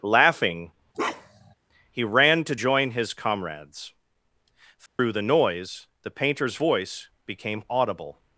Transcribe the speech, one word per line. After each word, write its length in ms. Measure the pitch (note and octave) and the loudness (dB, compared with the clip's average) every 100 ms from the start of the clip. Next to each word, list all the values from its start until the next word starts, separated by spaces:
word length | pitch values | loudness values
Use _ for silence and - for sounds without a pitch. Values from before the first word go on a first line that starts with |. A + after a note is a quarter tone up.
Laughing, 680 | G2+ A2+ D#3 D#3+ G2+ E2+ E2+ _ _ - - - - _ - _ _ _ _ | 4 6 6 4 -2 -2 -12 _ _ -6 -6 -6 -20 _ -20 _ _ _ _
he 140 | - | -4
ran 400 | A2+ A#2+ C#3+ E3 | 2 4 6 4
to 100 | D3+ | 0
join 380 | B2+ B2 C3+ C3+ | -2 2 2 2
his 240 | A#2 A2 | -2 -4
comrades. 760 | - A2+ G#2 F2 D2+ D2+ - - _ _ _ _ _ _ _ - _ | -4 -2 -2 -4 -10 -16 -18 -18 _ _ _ _ _ _ _ -20 _
Through 340 | - - A#2+ | -14 -2 -2
the 100 | G#2+ | 0
noise 640 | G#2 D#3 A2+ F2 F#2 - - _ | 2 2 2 -2 -10 -14 -18 _
the 80 | - | -16
painter's 460 | - C3+ C#3 C3 | -4 -2 0 -4
voice 560 | G2+ D#3+ A2+ F#2 - - _ - | -2 0 0 -2 -12 -18 _ -16
became 380 | G2 A2 G#2+ - | -10 -8 -8 -4
audible. 500 | B2 A#2 E2+ D2+ - _ | -2 -2 -2 -10 -16 _